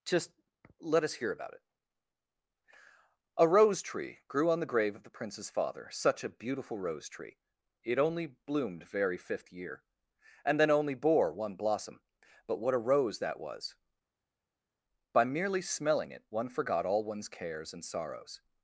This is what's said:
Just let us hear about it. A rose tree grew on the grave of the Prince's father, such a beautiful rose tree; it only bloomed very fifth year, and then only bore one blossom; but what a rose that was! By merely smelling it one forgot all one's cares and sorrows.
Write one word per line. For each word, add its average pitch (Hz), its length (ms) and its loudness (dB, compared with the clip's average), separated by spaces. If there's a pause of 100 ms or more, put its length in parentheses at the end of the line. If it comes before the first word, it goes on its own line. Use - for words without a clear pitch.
Just - 280 0 (460)
let 160 240 2
us 156 120 -4
hear 110 160 -2
about - 220 -8
it. - 80 -20 (1800)
A 165 100 8
rose 196 340 6
tree - 460 -8
grew 151 220 2
on 165 100 2
the 165 60 -2
grave 113 300 2
of 110 80 -18
the 120 60 -20
Prince's 107 400 -10
father, 67 420 -4
such - 320 2
a 117 60 -6
beautiful 120 500 -6
rose 82 280 -6
tree; - 300 -14 (460)
it 120 160 0
only 165 380 0
bloomed 113 460 -4
very 98 340 0
fifth - 360 -8
year, 90 300 -10 (600)
and 147 160 2
then 151 120 8
only 147 240 4
bore 123 360 4
one 101 240 -6
blossom; 104 460 -2 (460)
but 110 100 0
what 127 160 0
a 127 60 2
rose 117 400 2
that 80 200 -4
was! 62 380 -10 (1300)
By 120 140 6
merely 185 380 -2
smelling 143 480 -2
it 64 180 -16
one 113 200 -4
forgot 113 360 -2
all 101 180 0
one's 104 260 -8
cares 80 440 -10
and 73 100 -14
sorrows. 71 580 -10 (220)